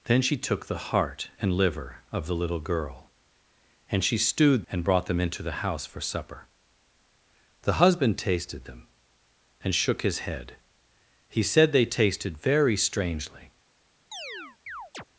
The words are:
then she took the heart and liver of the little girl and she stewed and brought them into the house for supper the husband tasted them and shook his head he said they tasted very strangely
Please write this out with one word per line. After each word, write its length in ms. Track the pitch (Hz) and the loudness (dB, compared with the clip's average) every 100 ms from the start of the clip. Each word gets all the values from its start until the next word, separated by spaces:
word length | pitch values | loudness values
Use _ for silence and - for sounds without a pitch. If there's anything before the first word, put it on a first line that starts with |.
then 160 | - 123 | 4 2
she 160 | 123 143 | 2 -2
took 280 | - 95 | -2 -4
the 240 | - 87 - | -2 -8 0
heart 400 | 107 76 - - - | 0 0 -4 -14 -4
and 120 | 101 | 0
liver 440 | 90 95 71 65 - _ | 2 2 0 -12 -16 _
of 160 | 101 80 | -8 -4
the 80 | |
little 240 | 87 85 85 | -4 -2 -4
girl 520 | 78 85 73 65 - _ _ _ _ _ _ _ _ | -2 -4 -4 -12 -20 _ _ _ _ _ _ _ _
and 140 | 98 | -2
she 140 | - 110 | 0 0
stewed 460 | - - 147 131 87 | -2 2 4 4 0
and 140 | 92 | -4
brought 220 | 85 92 - | 2 2 2
them 140 | 87 | -2
into 220 | 87 - | -2 -4
the 160 | 80 80 | -8 -4
house 280 | 101 78 - | -4 -6 -8
for 140 | - | -10
supper 460 | - 80 - - - _ _ _ _ _ _ _ _ _ _ _ | -6 -6 -8 -16 -18 _ _ _ _ _ _ _ _ _ _ _
the 120 | - | -2
husband 440 | 87 185 180 123 95 | 6 6 6 2 0
tasted 480 | - 90 - 69 - | 0 -2 -2 -12 -12
them 220 | 62 - _ _ _ _ _ _ _ | -18 -20 _ _ _ _ _ _ _
and 100 | 95 | -2
shook 280 | 90 - 113 | 0 0 0
his 180 | 104 87 | -2 -2
head 360 | - 73 62 - _ _ _ _ _ _ _ | -6 -8 -8 -18 _ _ _ _ _ _ _
he 140 | 117 | -2
said 300 | 101 160 156 | 4 6 6
they 140 | 139 117 | 6 2
tasted 520 | - 104 - 98 78 | 4 2 2 -6 -2
very 380 | 131 147 139 104 | 2 4 4 2
strangely 760 | - - 87 80 - - - _ _ _ _ _ _ 740 587 415 539 480 - 1077 784 - - | 0 0 -2 -2 -8 -14 -20 _ _ _ _ _ _ -16 -12 -12 -14 -18 -16 -16 -14 -18 -18